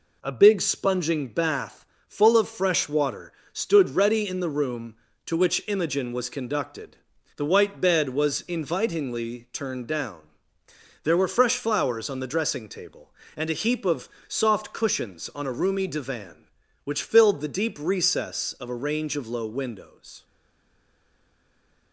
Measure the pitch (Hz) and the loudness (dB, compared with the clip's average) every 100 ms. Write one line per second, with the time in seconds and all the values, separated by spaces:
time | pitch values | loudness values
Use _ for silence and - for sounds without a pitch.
0 | _ _ 139 120 202 208 - - 196 190 | _ _ -8 8 8 8 -2 -2 0 0
1 | 156 160 131 110 165 139 107 - _ _ | 0 -2 -2 -2 0 -2 -6 -12 _ _
2 | _ - 214 233 196 - 190 175 - 147 | _ 4 6 6 2 -2 0 0 0 0
3 | 139 101 85 _ _ - - 202 160 143 | 0 -2 -14 _ _ -12 4 6 6 2
4 | 208 220 202 185 175 143 135 120 117 - | 2 2 -2 -2 -2 -2 -2 -4 -10 -14
5 | _ _ - 165 180 - - 202 160 139 | _ _ -4 0 2 0 -4 -2 -2 -2
6 | 123 120 120 143 123 147 135 - 85 - | -2 -4 -4 -6 -4 -4 -4 -10 -16 -18
7 | _ _ _ - 147 190 202 139 185 165 | _ _ _ -6 2 4 2 2 2 4
8 | 143 127 147 135 - 170 139 180 214 165 | 2 2 0 0 -6 -6 -2 -2 0 -2
9 | 135 120 117 120 - - 135 127 120 151 | -4 -4 -6 -8 -12 -10 -6 -8 -4 -4
10 | 120 85 78 _ _ _ _ - - _ | -4 -10 -20 _ _ _ _ -20 -20 _
11 | 151 170 185 - 247 - 226 202 139 113 | 0 2 2 4 2 2 0 0 0 -2
12 | 110 131 127 160 151 135 107 107 87 78 | -6 -6 -4 -2 -2 -4 -10 -14 -14 -16
13 | 73 _ - - 160 151 220 247 190 139 | -20 _ -18 -8 -4 -2 0 0 0 0
14 | - - - - 220 202 - - 220 - | -4 -20 -10 0 2 2 -2 -2 -2 0
15 | 110 85 - 143 143 120 185 196 185 147 | -6 -8 -12 -6 -6 -2 -2 0 -2 -4
16 | 131 120 92 80 _ _ _ _ - 143 | -6 -8 -10 -18 _ _ _ _ -6 -6
17 | - 226 220 160 147 127 220 - 156 190 | 4 6 6 4 -4 -2 -4 -2 -2 0
18 | - 139 101 - - - 123 123 143 156 | 0 -2 -4 -8 -8 -8 -8 -4 -4 -4
19 | 156 147 113 120 110 120 127 101 82 78 | -4 -6 -4 -6 -4 -4 -6 -8 -14 -20
20 | - - _ _ _ _ _ _ _ _ | -20 -20 _ _ _ _ _ _ _ _
21 | _ _ _ _ _ _ _ _ _ | _ _ _ _ _ _ _ _ _